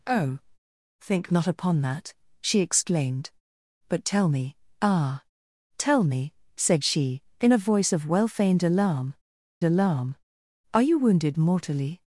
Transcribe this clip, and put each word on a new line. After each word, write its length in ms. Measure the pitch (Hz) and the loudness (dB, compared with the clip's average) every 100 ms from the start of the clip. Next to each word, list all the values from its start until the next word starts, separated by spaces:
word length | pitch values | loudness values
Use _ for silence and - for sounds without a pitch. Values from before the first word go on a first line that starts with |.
| - | -2
"Oh! 320 | 240 139 135 _ - _ _ _ _ | -2 -2 -6 _ -20 _ _ _ _
think 320 | - 190 - | -4 -4 0
not 160 | 175 175 | 0 0
upon 340 | 165 180 160 | -2 0 0
that," 340 | 135 147 - - _ - | 0 -6 -10 -20 _ -10
she 180 | - 208 | -2 0
exclaimed, 720 | 175 - - 165 135 131 - _ _ _ _ _ _ | 2 -2 0 -2 -2 -4 -8 _ _ _ _ _ _
"but 160 | - | -6
tell 260 | - 202 180 | -2 0 2
me 260 | 139 131 - - - | 0 -4 -12 -20 -4
ah! 400 | 208 185 139 135 _ _ _ _ _ - | 0 2 0 -4 _ _ _ _ _ -6
tell 260 | 277 285 | 0 2
me," 300 | 165 131 139 _ - - | 2 -2 -6 _ -20 -6
said 260 | - 165 | 0 0
she, 380 | - 160 135 127 _ _ | 0 -2 -2 -4 _ _
in 120 | 240 | 2
a 160 | 247 190 | 2 2
voice 260 | 208 190 | 0 2
of 140 | 170 151 | -2 0
well 200 | 180 220 | 0 0
feigned 360 | - 196 180 | 0 2 2
alarm 500 | 170 180 202 139 131 - _ _ _ _ | 2 2 0 -2 -6 -10 _ _ _ _
alarm, 520 | 165 175 196 143 123 139 _ _ _ _ _ | 0 2 2 0 -4 -10 _ _ _ _ _
"are 100 | 226 | 0
you 140 | 269 330 | 2 2
wounded 400 | 247 180 156 151 | 4 2 2 0
mortally? 640 | 160 180 - 143 139 175 _ | 0 0 -2 -4 -6 -8 _